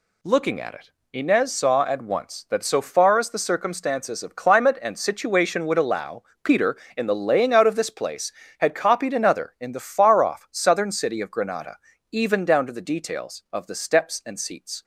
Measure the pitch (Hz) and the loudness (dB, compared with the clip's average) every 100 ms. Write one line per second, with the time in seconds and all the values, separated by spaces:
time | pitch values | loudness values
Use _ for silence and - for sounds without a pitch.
0 | _ _ 170 269 208 92 58 - - _ | _ _ 0 0 0 -6 -10 -14 -20 _
1 | _ 131 147 214 262 - 135 131 139 139 | _ -8 0 2 2 0 2 2 2 -4
2 | 110 95 - - - - - 143 - 185 | -2 -6 -6 -18 -6 -4 0 -2 2 4
3 | 185 214 226 214 - 170 190 175 151 135 | 6 4 -2 -6 -2 -2 -4 -6 -6 -6
4 | - 113 92 - 180 214 247 - 117 98 | -6 -10 -10 -2 4 6 4 0 -8 -4
5 | - 208 247 185 170 175 160 165 139 90 | -6 -4 0 0 0 -2 0 0 0 -2
6 | 71 98 _ _ - 208 101 - - - | -4 -14 _ _ 0 2 2 -2 -12 -6
7 | 113 104 101 151 254 233 220 208 220 - | -2 -2 2 2 4 4 4 2 -6 -6
8 | - - - - - _ 156 - 202 247 | -6 -6 -12 -14 -20 _ -2 0 2 2
9 | 269 254 214 110 - _ 123 123 - - | 0 2 2 2 -4 _ -12 -12 -8 4
10 | 202 208 104 80 _ - - 175 208 - | 6 6 4 -2 _ -2 2 2 0 -4
11 | 123 110 101 - 98 87 78 - _ _ | -4 -4 -6 -4 -4 -6 -10 -18 _ _
12 | _ 220 226 202 170 151 127 120 92 160 | _ -4 0 0 4 2 2 -8 -6 -6
13 | - 76 62 - _ 101 95 95 - 156 | -6 -8 -8 -16 _ -10 -8 -10 2 2
14 | 160 - 117 98 - 92 - - | 2 -12 -12 -12 -10 -12 -14 -14